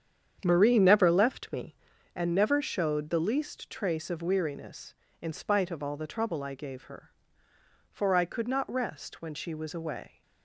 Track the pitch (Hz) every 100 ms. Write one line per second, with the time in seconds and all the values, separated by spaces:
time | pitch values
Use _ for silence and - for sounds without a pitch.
0 | _ _ _ _ 180 175 220 247 185 208
1 | 175 175 240 - - 127 - _ _ _
2 | _ - 175 175 214 285 285 - 160 151
3 | 151 170 175 269 294 - - - 196 160
4 | - 165 170 190 160 139 - 156 - _
5 | _ _ 165 - - 202 180 156 143 147
6 | 156 - 220 156 139 139 143 131 - -
7 | - _ _ _ _ _ _ _ _ -
8 | 196 180 175 - 220 262 - 247 208 147
9 | - - 160 151 - 156 156 170 160 120
10 | - _ _ _